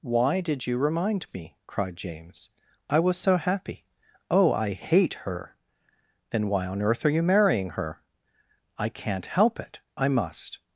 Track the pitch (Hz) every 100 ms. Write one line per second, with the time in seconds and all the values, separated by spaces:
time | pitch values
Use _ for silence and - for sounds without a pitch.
0 | 131 117 127 185 170 139 - 123 147 165
1 | 196 202 - 90 80 _ - - 95 85
2 | 92 80 82 - - _ _ _ - 151
3 | 180 180 - 180 180 196 - - _ _
4 | _ _ _ 185 175 110 107 98 - 180
5 | 185 - - 90 92 _ _ _ _ _
6 | _ _ _ 110 104 98 92 98 104 113
7 | 151 156 170 196 208 113 92 92 80 -
8 | _ _ _ _ _ _ _ - 110 -
9 | 117 95 - - 226 - - - _ -
10 | 135 131 82 - - - _